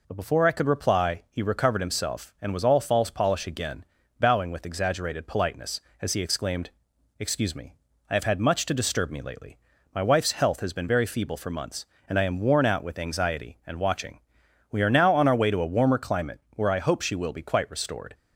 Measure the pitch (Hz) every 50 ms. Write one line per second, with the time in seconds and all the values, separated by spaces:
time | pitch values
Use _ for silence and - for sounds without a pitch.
0 | _ _ 98 95 95 - 151 160 165 165 160 - 147 139 143 139 - 127 101 90
1 | 90 85 85 82 _ _ _ 117 104 104 107 - - 131 113 101 92 87 - -
2 | - 76 62 60 - - _ _ - 104 95 90 92 123 139 143 - - 120 117
3 | 113 - - - 104 98 98 - - 92 85 87 85 76 67 - - _ _ _
4 | _ _ _ _ 120 120 123 104 92 87 85 82 - 87 82 87 95 92 92 90
5 | 87 85 78 80 76 - - 107 92 82 - - 58 - - - _ _ _ _
6 | - 101 - 104 90 85 - - 104 95 90 87 87 - _ _ _ _ _ _
7 | _ _ _ _ - - - - 110 92 80 - 62 - - _ _ _ _ _
8 | _ _ - 101 - 113 101 90 107 143 170 - - - 151 127 120 - - 110
9 | 90 73 78 69 67 65 62 - - - - _ _ _ _ _ _ _ _ 98
10 | 95 107 139 160 - - - - 143 113 - - - 90 87 92 87 87 120 123
11 | 117 - - 117 101 - 82 - - 90 85 80 67 62 - - - _ _ _
12 | _ - 101 98 95 92 90 90 101 123 143 151 135 113 98 - - 85 82 87
13 | 85 82 80 90 90 87 82 73 60 58 - _ _ 80 82 82 92 98 92 -
14 | - - - - _ _ _ _ _ _ _ _ _ _ - 104 104 104 117 147
15 | 170 190 175 147 147 139 127 117 110 107 101 90 85 82 87 110 131 131 131 123
16 | - - 104 90 85 71 58 - _ _ - - 107 101 95 92 - 151 175 165
17 | - - 104 87 87 80 64 78 - - - 107 87 - - - - - 80 57
18 | 50 - - _ _ _ _